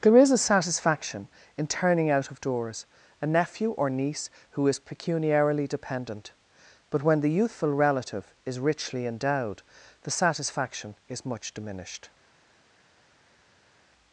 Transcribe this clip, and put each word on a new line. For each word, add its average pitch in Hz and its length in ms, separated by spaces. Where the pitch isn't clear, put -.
There 220 160
is 269 140
a 254 60
satisfaction 165 880
in 151 80
turning 170 420
out 139 220
of 131 100
doors 117 460
a 147 60
nephew 170 460
or 143 140
niece 135 440
who 143 160
is 135 120
pecuniarily 147 880
dependent, 127 680
but 143 140
when 156 160
the 147 100
youthful 175 400
relative 139 640
is 127 160
richly 131 460
endowed, 120 560
the 143 100
satisfaction 139 840
is 123 160
much 123 300
diminished. 101 560